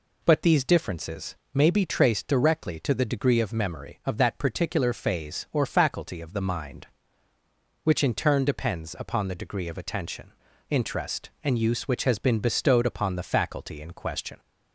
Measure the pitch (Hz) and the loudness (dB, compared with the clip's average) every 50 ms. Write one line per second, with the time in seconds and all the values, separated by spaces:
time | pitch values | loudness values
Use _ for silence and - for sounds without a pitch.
0 | _ _ _ _ _ - 160 - - 170 160 143 131 - 175 170 - - 90 85 | _ _ _ _ _ 4 4 6 6 4 4 4 4 4 2 2 4 0 -6 -6
1 | - - 82 87 - - - _ _ _ _ 135 143 165 165 208 190 - - - | -6 -8 -8 -10 -10 -14 -16 _ _ _ _ 4 4 4 4 2 0 0 2 4
2 | 151 123 110 - - - 143 123 127 156 160 _ - 98 82 80 - - 135 110 | 4 4 4 0 -2 0 0 4 4 2 2 _ -4 -8 -8 -4 -2 -2 0 0
3 | 127 107 117 101 - 127 120 117 113 95 113 113 107 92 82 71 71 - - _ | 0 -2 -2 0 2 4 4 4 2 0 -2 -2 -2 -2 -4 -6 -10 -14 -14 _
4 | _ 135 113 110 127 120 - _ - 131 - - 175 - - 156 131 123 120 - | _ -6 0 2 0 0 0 _ -2 -2 0 0 -4 0 0 0 2 2 0 0
5 | - 113 95 82 76 76 - - - _ - 147 139 - - 180 160 147 - - | -2 -2 -2 0 -4 -6 -8 -10 -12 _ -2 -2 -2 2 2 2 2 2 0 -6
6 | 78 - - 82 82 80 92 101 95 95 90 82 76 71 69 - - - _ _ | -8 -8 -8 -8 -8 -6 -4 -2 -2 0 -2 -2 -6 -8 -12 -14 -18 -20 _ _
7 | _ _ _ _ _ _ _ _ _ _ _ _ _ _ _ _ _ 156 151 - | _ _ _ _ _ _ _ _ _ _ _ _ _ _ _ _ _ 0 2 2
8 | 147 127 113 - - 151 143 139 135 131 131 - - 123 92 82 80 80 - - | 2 0 0 0 2 2 2 4 2 0 -2 0 -2 -2 -2 -2 -6 -10 -10 -12
9 | 110 - - 113 98 95 92 82 101 - - 98 87 85 82 92 87 - - 101 | -8 -2 -2 -2 0 -2 -4 -6 -8 -6 -4 -4 -4 -4 -6 -6 -8 -6 -6 -6
10 | 85 85 - - - 95 _ _ _ _ _ _ _ _ 147 131 113 - - 90 | -6 -6 -10 -12 -14 -18 _ _ _ _ _ _ _ _ -2 -2 0 -2 -4 -6
11 | 73 - - - - - _ _ - 143 127 117 113 113 120 - - - 127 - | -4 -4 -8 -10 -10 -16 _ _ -2 -2 0 2 2 0 0 -2 -2 -2 -2 0
12 | - 135 117 104 - 131 117 110 104 117 - - - 143 127 120 120 120 _ - | 2 0 0 2 2 0 0 2 0 0 -2 2 2 4 4 4 2 0 _ -2
13 | 107 95 92 90 85 - - 110 90 - - 76 - - 80 73 76 82 87 - | -2 -2 -2 -4 -4 0 0 0 0 0 -6 -12 -10 -10 -10 -10 -10 -12 -12 -8
14 | - 87 73 - - - - _ _ _ _ _ _ _ | -6 -6 -6 -6 -8 -10 -14 _ _ _ _ _ _ _